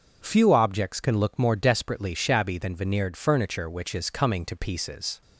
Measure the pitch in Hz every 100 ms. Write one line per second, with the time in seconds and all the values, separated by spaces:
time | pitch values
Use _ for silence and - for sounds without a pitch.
0 | _ _ - 214 226 131 110 98 95 -
1 | - 107 104 - 120 104 127 117 - -
2 | 98 82 - 120 98 90 95 90 95 101
3 | 95 85 - 147 101 - 82 85 - 95
4 | - - 135 95 82 87 - 87 - -
5 | - - _